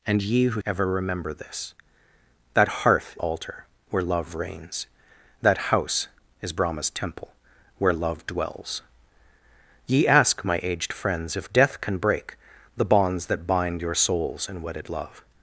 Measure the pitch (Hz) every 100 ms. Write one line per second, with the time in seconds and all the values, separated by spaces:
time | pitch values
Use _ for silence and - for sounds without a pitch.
0 | - 104 98 123 127 110 104 95 92 95
1 | 92 90 80 76 - - - - _ _
2 | _ _ _ _ _ - 104 - 120 90
3 | - - 82 82 - - - _ _ 98
4 | 87 87 80 82 87 87 82 - - _
5 | _ - _ _ 110 95 - 104 76 -
6 | - _ _ _ 90 82 87 78 - -
7 | 90 - - _ _ _ _ _ 95 82
8 | 82 78 - 87 80 - - - - _
9 | _ _ _ _ _ _ _ _ - 131
10 | - 143 127 - 98 85 90 85 - -
11 | 101 85 82 98 - 123 143 - - 92
12 | 107 87 - - - - - - 101 104
13 | 92 92 - 90 87 92 87 85 85 82
14 | - 90 76 67 - 95 82 78 80 80
15 | 78 - _ _